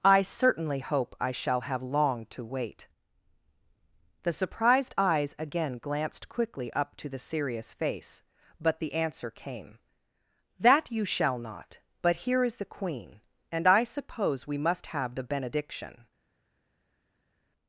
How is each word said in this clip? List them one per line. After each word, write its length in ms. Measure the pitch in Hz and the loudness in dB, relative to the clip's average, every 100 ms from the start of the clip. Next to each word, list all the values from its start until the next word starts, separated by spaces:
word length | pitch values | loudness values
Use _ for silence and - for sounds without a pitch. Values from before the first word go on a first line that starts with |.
"I 200 | 196 196 | 8 6
certainly 560 | 196 - 254 - 160 139 | 4 4 4 4 -2 -2
hope 360 | - 143 123 - | 0 0 0 -4
I 120 | 127 | -4
shall 300 | 127 - 127 | -2 0 0
have 220 | 120 127 | 0 -4
long 420 | 127 143 147 120 110 | 0 2 2 0 -6
to 160 | - | -10
wait." 440 | 113 131 113 - - _ _ _ _ _ _ _ _ _ _ _ _ _ | -6 -4 -4 -8 -18 _ _ _ _ _ _ _ _ _ _ _ _ _
The 80 | 175 | -2
surprised 600 | 160 190 - 226 254 262 - | 0 -2 2 4 4 2 0
eyes 380 | 196 156 147 - | 2 2 0 -4
again 400 | 156 170 151 123 | -4 -2 -2 -4
glanced 520 | 143 147 151 - - | -4 -2 -2 -6 -8
quickly 420 | - 226 - 123 | -4 -4 -4 -4
up 220 | - 147 - | -2 -4 -6
to 120 | 147 | -8
the 100 | 131 | -4
serious 540 | - 160 139 117 - | -2 -2 -2 -4 -6
face, 500 | - 156 98 - - _ _ _ _ | -2 -2 -2 -6 -6 _ _ _ _
but 200 | 160 - | 0 0
the 140 | 156 | -4
answer 380 | 160 160 - 120 | -2 -2 -4 -8
came: 480 | - 143 120 80 110 _ _ _ _ _ _ _ _ | -8 -10 -10 -12 -20 _ _ _ _ _ _ _ _
"That 320 | 220 294 - | 6 6 2
you 140 | 220 | -4
shall 340 | 208 - 147 123 | -2 2 0 0
not: 400 | 117 98 - - _ _ | -6 -10 -14 -20 _ _
but 160 | 175 170 | 0 0
here 260 | - 254 | 0 2
is 140 | 247 - | 2 -2
the 80 | |
queen, 560 | 190 - 185 135 85 - _ _ _ | -10 -4 -4 -4 -10 -20 _ _ _
and 160 | 165 170 | 2 6
I 160 | 202 | 6
suppose 640 | 240 - - - 190 135 - | 4 -4 -8 -2 0 0 -2
we 100 | 143 | 0
must 300 | 156 180 - | 0 0 -2
have 280 | 151 127 | -4 -4
the 80 | 123 | -4
benediction." 840 | 123 143 127 147 - - 67 - 117 _ _ _ _ _ _ _ _ _ _ _ _ _ _ _ | -4 -2 0 -4 -4 -10 -10 -14 -20 _ _ _ _ _ _ _ _ _ _ _ _ _ _ _